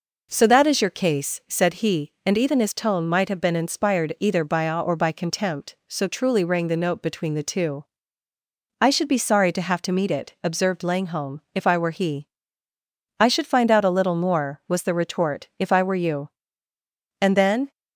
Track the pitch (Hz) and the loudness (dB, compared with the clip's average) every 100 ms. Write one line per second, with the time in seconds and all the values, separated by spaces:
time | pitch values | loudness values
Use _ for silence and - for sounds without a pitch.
0 | _ _ _ - 220 247 294 277 190 - | _ _ _ 2 6 6 6 2 0 0
1 | 185 143 - - _ - 180 - 220 170 | 0 0 -4 -10 _ 0 0 2 0 0
2 | 147 _ - 202 269 285 208 - 226 185 | -4 _ -2 0 2 2 0 -2 -2 -2
3 | 165 180 190 185 180 170 165 - 208 185 | 0 0 0 -2 0 0 -4 -2 0 0
4 | 156 - 202 180 151 165 160 160 170 165 | -2 -2 0 0 0 -2 0 -2 -2 0
5 | 165 - 170 - 196 143 - _ _ - | -2 -2 -6 -4 -4 -6 -10 _ _ -6
6 | 190 - 254 233 170 180 170 165 175 170 | -4 -2 0 2 0 0 0 -2 -2 -4
7 | 165 - 165 151 147 196 165 139 - _ | -6 -6 -4 -4 -4 -4 -4 -6 -14 _
8 | _ _ _ _ _ _ _ _ 247 277 | _ _ _ _ _ _ _ _ 2 2
9 | 294 254 - 208 185 180 175 175 - 185 | 0 -2 2 2 2 0 -4 -4 -2 -2
10 | 196 151 - _ 175 165 185 180 175 185 | 0 -2 -6 _ -6 0 -2 0 -2 -2
11 | 185 165 139 147 _ 190 185 175 170 160 | -4 -6 -6 -10 _ -2 0 2 -2 -2
12 | 175 143 - _ _ _ _ _ _ _ | -4 -4 -10 _ _ _ _ _ _ _
13 | _ _ 233 277 294 254 233 214 196 185 | _ _ 2 2 0 2 4 4 4 2
14 | 185 170 180 170 143 143 - 180 - 175 | 0 0 0 0 -2 -8 -4 -4 -2 -2
15 | 170 - 160 139 - _ 190 185 185 190 | -2 -2 -2 -2 -12 _ 0 2 2 -2
16 | 170 143 151 _ _ _ _ _ _ _ | -2 -4 -8 _ _ _ _ _ _ _
17 | _ _ 196 196 196 226 277 _ _ | _ _ 2 4 4 0 -4 _ _